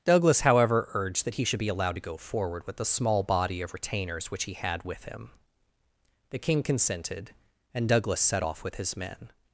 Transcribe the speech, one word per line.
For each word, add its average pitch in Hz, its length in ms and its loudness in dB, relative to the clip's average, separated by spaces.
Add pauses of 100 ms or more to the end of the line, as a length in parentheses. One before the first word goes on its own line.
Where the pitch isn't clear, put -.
Douglas, 170 380 6
however, 120 520 6
urged 95 320 -2
that 120 100 -4
he 135 80 -2
should 113 160 0
be 107 80 0
allowed 90 300 0
to - 60 -6
go 82 160 -8
forward 87 480 -4
with 95 120 -10
the 110 80 -4
small 110 380 0
body 90 380 0
of 87 140 -6
retainers 87 580 -6
which 98 140 -6
he 98 80 -8
had 85 300 -4
with - 220 -8
him. - 260 -12 (960)
The 131 100 -6
king 151 240 2
consented, 92 720 -2 (400)
and 120 160 0
Douglas 110 320 2
set 92 240 0
off 80 200 -6
with - 120 -6
his - 220 -6
men. 95 340 -10 (240)